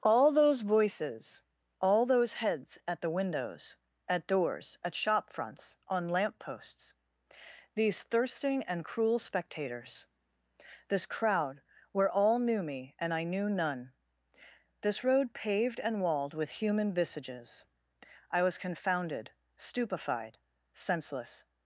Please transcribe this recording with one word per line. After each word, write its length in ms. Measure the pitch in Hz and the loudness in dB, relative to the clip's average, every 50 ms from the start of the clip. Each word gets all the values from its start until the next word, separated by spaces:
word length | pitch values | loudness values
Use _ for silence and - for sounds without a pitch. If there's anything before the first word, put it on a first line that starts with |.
| - | 6
All 280 | 220 220 240 269 302 | 6 6 8 6 6
those 300 | 285 302 294 294 285 247 | 6 6 6 6 4 2
voices, 800 | 220 202 214 220 214 202 - - 156 139 113 113 - - - - _ _ _ _ _ _ _ _ | 2 2 4 4 4 4 2 -2 -4 -4 -4 -6 -6 -8 -8 -8 _ _ _ _ _ _ _ _
all 280 | 190 190 202 220 240 | 2 4 4 4 4
those 260 | 240 262 247 240 233 - | 4 4 4 4 2 0
heads 460 | - 226 208 175 139 131 - - - _ | -2 0 0 0 -2 -6 -10 -10 -8 _
at 140 | - 175 - | -6 -4 -2
the 80 | - 165 | -2 -2
windows, 680 | 160 185 196 190 160 139 123 107 87 - - - - _ _ _ _ _ _ - | 0 0 0 0 -2 -2 -4 -4 -8 -8 -10 -10 -12 _ _ _ _ _ _ -2
at 160 | 180 180 - | -2 -2 0
doors, 540 | - 190 190 175 147 92 76 - - - _ - | 2 2 2 2 2 0 -4 -8 -12 -12 _ -8
at 120 | 175 - | -6 -4
shop 340 | - - 214 214 208 - _ | -2 0 2 2 2 0 _
fronts, 480 | - - 127 110 143 - - - - _ _ | -8 -8 -8 -8 -8 -10 -10 -10 -10 _ _
on 200 | - 190 180 175 | -4 -2 -2 0
lamp 320 | 170 175 180 202 214 - _ | 0 0 0 0 0 -4 _
posts; 560 | - 156 127 104 - - - - - - - _ _ _ _ _ _ _ - - - - - - - _ _ | -10 -10 -10 -10 -10 -12 -10 -8 -8 -8 -8 _ _ _ _ _ _ _ -20 -20 -20 -20 -20 -20 -20 _ _
these 260 | 214 220 208 - - | 0 2 2 2 0
thirsting 640 | - _ - 233 254 247 - - - 277 269 269 - | -2 _ 0 0 2 0 -2 -2 -2 -2 -2 -2 -2
and 200 | - 180 170 160 | -2 -4 -4 -4
cruel 360 | - - 226 226 220 233 233 | -6 -2 0 2 2 2 0
spectators; 880 | - - - 185 175 _ - 160 147 123 120 120 120 - - - - _ _ _ _ _ _ _ _ _ _ - - - - - _ | -2 -2 -4 -4 -6 _ -8 -6 -6 -6 -6 -8 -10 -10 -10 -10 -10 _ _ _ _ _ _ _ _ _ _ -20 -20 -20 -20 -20 _
this 180 | _ 196 185 - | _ 0 0 0
crowd 560 | - - - 226 220 202 175 151 131 143 147 _ _ _ - _ _ | -2 -4 0 2 2 4 2 2 0 -4 -10 _ _ _ -20 _ _
where 180 | - 196 196 - | 0 2 2 4
all 300 | 180 196 202 214 233 247 | 4 4 6 6 4 4
knew 240 | 240 233 226 208 175 | 2 2 2 0 0
me, 320 | 151 139 131 131 135 _ | -2 -4 -6 -8 -12 _
and 160 | - 170 170 165 | -4 -2 -2 0
I 120 | 160 165 | -2 -2
knew 220 | 170 180 196 202 | -2 -2 -2 0
none; 460 | 208 202 180 165 151 139 123 123 127 _ _ _ _ _ _ _ _ - - - - - _ _ _ _ _ | 0 0 0 0 0 -2 -4 -8 -14 _ _ _ _ _ _ _ _ -20 -20 -20 -20 -20 _ _ _ _ _
this 220 | - 208 202 - - | -2 -2 -2 2 2
road 300 | 254 262 269 277 240 _ | 4 4 4 2 2 _
paved 460 | - - 220 202 202 226 254 226 - | -6 -2 0 0 2 0 0 -2 -2
and 220 | - 233 220 208 | -4 -2 -2 0
walled 320 | 185 170 156 143 139 143 156 | 0 2 2 0 -2 -4 -2
with 160 | 156 156 - | -4 -4 -4
human 460 | - - 214 214 208 208 214 208 180 | -2 -2 0 0 2 2 0 0 0
visages, 680 | 175 175 - - 151 131 - 123 123 120 - - - - _ _ _ _ _ _ _ - - - - _ _ | 0 0 0 -2 -6 -8 -8 -12 -10 -12 -12 -12 -12 -14 _ _ _ _ _ _ _ -20 -20 -20 -20 _ _
I 100 | - 180 | 0 2
was 160 | 180 185 175 | 2 2 0
confounded, 720 | - - 180 170 - - 196 180 180 180 165 147 117 110 - _ _ _ _ _ | 0 -4 -6 -6 -4 -2 0 0 0 -2 -4 -6 -6 -8 -12 _ _ _ _ _
stupefied, 840 | - - - - 247 240 202 - - - - 127 117 110 113 117 _ _ _ _ _ _ _ _ | -8 -8 -4 -2 -2 -2 -2 -4 -6 -2 -4 -4 -4 -4 -10 -14 _ _ _ _ _ _ _ _
senseless. 720 | - - - 180 165 - - 147 127 117 - - - - _ _ _ _ | -4 -2 0 0 0 -2 -4 -4 -6 -6 -6 -10 -10 -10 _ _ _ _